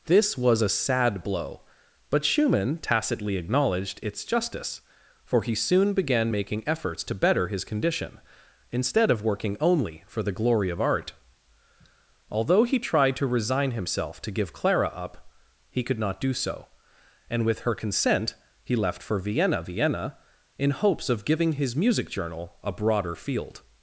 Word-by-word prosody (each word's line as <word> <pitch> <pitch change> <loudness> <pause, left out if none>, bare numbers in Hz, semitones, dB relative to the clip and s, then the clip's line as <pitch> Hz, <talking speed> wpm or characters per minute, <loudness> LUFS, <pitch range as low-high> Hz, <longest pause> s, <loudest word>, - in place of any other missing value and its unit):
This 205 +5 +5
was 120 -4 +4
a 100 - +3
sad 120 -8 +1
blow, 95 -4 -5 0.5
but 150 0 +1
Schumann 170 - +3
tacitly 110 -5 0
acknowledged 95 -1 0
its 105 -1 -5
justice, 235 0 -2 0.4
for - - +1
he 115 - -2
soon 185 - +3
began 125 - +2
making 105 +1 -3
efforts 155 - -2
to - - -4
better 90 - +3
his 95 -3 -3
condition, 160 +10 -3 0.5
instead 130 - +3
of 110 -3 +1
working 105 -1 -1
only 145 - +1
for 110 -1 -4
the 100 -3 -3
glory 110 -3 +2
of 85 -1 -3
art. - - 0 1.2
Although 120 - +4
he 250 +2 +2
tried 140 - +3
to 130 -2 0
resign 130 +4 +1
himself 110 -8 -3
to - - -7
give - - -2
Clara - - +2
up, - - -11 0.4
he 125 - -1
could 125 0 -2
not 100 -3 -3
do 135 0 0
so, - - -4 0.6
and 115 -1 0
with 115 - +1
her 120 - 0
consent 105 -1 +1 0.3
he 125 - 0
left 110 - -1
for 105 - -2
Vienna 105 +2 +1
Vienna - - -2 0.4
in 140 +1 +2
hopes 195 +3 +1
of 120 -4 -1
giving 160 +1 +3
his 135 -4 -2
music 215 +8 +2
journal 85 0 -6
a 100 - -2
broader 105 -3 0
field. - - -6
120 Hz, 160 wpm, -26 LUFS, 105-150 Hz, 1.2 s, This